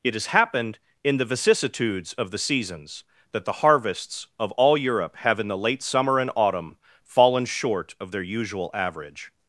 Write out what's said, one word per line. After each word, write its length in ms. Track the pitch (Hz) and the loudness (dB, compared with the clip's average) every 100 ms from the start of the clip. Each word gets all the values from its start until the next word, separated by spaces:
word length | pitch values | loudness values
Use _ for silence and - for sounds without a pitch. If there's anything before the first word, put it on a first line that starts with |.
It 100 | 127 | -2
has 140 | 110 - | -4 2
happened 520 | 202 233 123 113 - _ _ | 2 2 -2 -6 -10 _ _
in 140 | 143 139 | 0 0
the 80 | |
vicissitudes 880 | 117 123 - 220 139 - 117 95 85 | 0 0 2 2 0 -2 -4 -4 -8
of 180 | - 98 | -8 -6
the 60 | 98 | -6
seasons 640 | - 135 95 82 73 - _ _ _ | -4 -4 -4 -12 -14 -20 _ _ _
that 140 | 110 | -6
the 80 | - | -6
harvests 760 | - 151 147 107 90 - - - - | 2 4 6 2 -6 -10 -14 -14 -6
of 140 | 107 | -4
all 260 | 98 135 156 | 4 4 4
Europe 400 | 131 113 82 - | 2 -2 -4 -2
have 220 | 120 107 | 0 0
in 80 | 104 | -2
the 100 | 98 | -2
late 240 | 110 131 | -2 -2
summer 380 | - 131 131 131 | -2 0 2 2
and 120 | 127 - | 0 2
autumn 400 | 104 90 80 - _ _ | 2 0 -8 -16 _ _
fallen 420 | _ - 123 127 123 | _ 6 6 6 -2
short 500 | - 135 98 82 - | -2 -2 -2 -4 -12
of 120 | 95 | -8
their 100 | 98 | -6
usual 480 | 90 110 107 98 85 | -4 -4 -4 -4 -6
average. 580 | 110 90 80 73 71 - _ | -2 -4 -4 -14 -16 -20 _